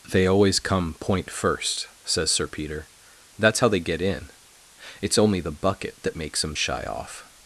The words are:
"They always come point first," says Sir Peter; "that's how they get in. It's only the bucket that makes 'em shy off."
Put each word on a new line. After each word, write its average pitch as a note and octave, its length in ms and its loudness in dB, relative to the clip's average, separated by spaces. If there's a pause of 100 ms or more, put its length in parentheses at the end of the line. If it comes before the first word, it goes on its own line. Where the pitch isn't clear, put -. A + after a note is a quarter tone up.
"They F#2+ 180 4
always G2 320 6
come F2 400 0
point F#2 300 -2
first," - 580 -2 (160)
says - 280 -2
Sir - 160 0
Peter; D2+ 420 -8 (500)
"that's A2 220 4
how B2 80 4
they G#2 120 4
get E2 220 -2
in. D#2+ 300 -2 (680)
It's - 160 0
only G#2 220 6
the E2 120 -4
bucket - 520 -4
that - 140 -4
makes D#2 280 -4
'em D#2 120 -4
shy - 300 -4
off." - 420 -10 (200)